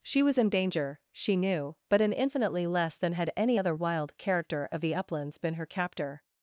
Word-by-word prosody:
She 280 Hz, 0 st, +3 dB
was 280 Hz, -2 st, +4 dB
in 220 Hz, -3 st, +5 dB
danger, 170 Hz, -8 st, 0 dB
she 205 Hz, -, +1 dB
knew, 180 Hz, -6 st, 0 dB
but 205 Hz, +1 st, +6 dB
in 210 Hz, -1 st, +4 dB
infinitely 235 Hz, -10 st, 0 dB
less 170 Hz, -2 st, 0 dB
than 175 Hz, -2 st, 0 dB
had 170 Hz, -2 st, -1 dB
any 225 Hz, +1 st, +3 dB
other 185 Hz, -5 st, +2 dB
wild 160 Hz, -2 st, -2 dB
character 170 Hz, -6 st, -1 dB
of 165 Hz, -, -3 dB
the 160 Hz, 0 st, 0 dB
uplands 155 Hz, -5 st, -4 dB
been 165 Hz, -2 st, -2 dB
her 165 Hz, 0 st, -6 dB
captor. 155 Hz, -5 st, -4 dB
175 Hz, 205 wpm, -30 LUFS, 160-200 Hz, -, but